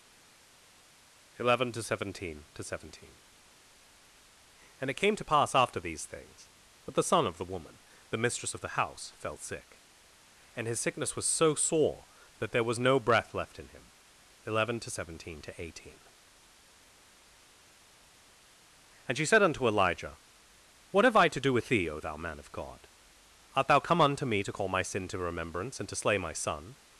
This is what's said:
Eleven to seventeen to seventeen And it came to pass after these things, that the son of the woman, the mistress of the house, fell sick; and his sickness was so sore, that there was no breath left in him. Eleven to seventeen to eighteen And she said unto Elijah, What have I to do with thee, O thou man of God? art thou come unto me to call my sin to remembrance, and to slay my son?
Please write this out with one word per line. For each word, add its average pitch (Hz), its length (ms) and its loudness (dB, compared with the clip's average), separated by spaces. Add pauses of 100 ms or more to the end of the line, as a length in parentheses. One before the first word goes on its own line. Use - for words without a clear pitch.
(1400)
Eleven 120 360 2
to 113 100 -6
seventeen 92 680 -6
to 101 100 -12
seventeen - 520 -14 (1600)
And 131 100 -4
it 131 60 -4
came 202 220 2
to - 60 -10
pass 143 300 2
after 120 280 4
these 82 240 -8
things, - 440 -18 (360)
that 131 100 -10
the 165 80 2
son 165 220 4
of 87 120 -4
the 92 80 -6
woman, 87 340 -12 (300)
the 110 80 -4
mistress - 360 -2
of 98 80 -12
the - 160 -6
house, - 400 -4
fell 76 180 -10
sick; - 460 -14 (760)
and 113 100 -6
his 113 140 -4
sickness 156 340 -4
was - 140 -4
so 160 260 4
sore, 139 540 0 (320)
that 113 140 -6
there 123 100 2
was 117 160 0
no 127 220 4
breath 110 320 4
left 90 260 -6
in 73 80 -16
him. - 240 -20 (540)
Eleven 110 340 0
to - 100 -10
seventeen 82 520 -10
to - 180 -12
eighteen - 400 -14 (3000)
And 127 120 -4
she 151 80 0
said 214 180 8
unto 127 240 4
Elijah, 90 520 2 (720)
What 196 120 6
have 233 140 6
I 175 100 8
to 143 140 -2
do 135 100 2
with 117 160 2
thee, 90 220 2
O 76 100 -8
thou 78 160 -8
man 78 240 -8
of - 140 -20
God? 67 340 -12 (680)
art 135 100 0
thou 143 140 6
come 170 180 2
unto 143 260 4
me 107 160 2
to 110 120 -6
call 98 160 -4
my 92 140 2
sin 92 260 -6
to 101 80 -6
remembrance, 85 640 -6
and 98 80 -8
to 98 80 -8
slay 107 200 2
my 85 140 -4
son? 85 460 -6 (220)